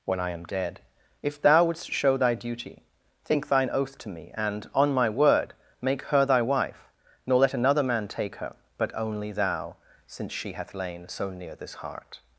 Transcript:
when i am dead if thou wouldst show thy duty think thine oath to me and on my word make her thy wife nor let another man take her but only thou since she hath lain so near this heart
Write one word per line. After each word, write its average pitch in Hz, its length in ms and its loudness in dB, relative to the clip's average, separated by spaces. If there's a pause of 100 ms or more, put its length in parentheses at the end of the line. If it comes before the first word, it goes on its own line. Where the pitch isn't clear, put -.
when 92 140 0
i 90 120 -2
am 85 140 -6
dead 92 360 -4 (400)
if 143 200 -4
thou 156 240 8
wouldst 165 260 -4
show 135 260 2
thy 123 160 4
duty 117 460 -6 (440)
think - 240 0
thine 135 220 4
oath 131 300 -2
to - 100 -10
me 85 260 -10
and 107 380 -4
on 143 200 2
my 123 160 2
word 123 440 2 (280)
make 135 220 -2
her 139 220 2
thy 131 160 4
wife 117 460 -2 (380)
nor 127 140 4
let 131 140 4
another 139 300 2
man 117 240 -2
take 101 300 -6
her - 180 -8 (220)
but 110 180 -2
only 107 360 -4
thou 87 440 -2 (320)
since - 260 -8
she 98 200 -8
hath 90 200 -8
lain 87 340 -6
so 98 220 -6
near 90 260 -10
this - 200 -12
heart - 460 -12 (180)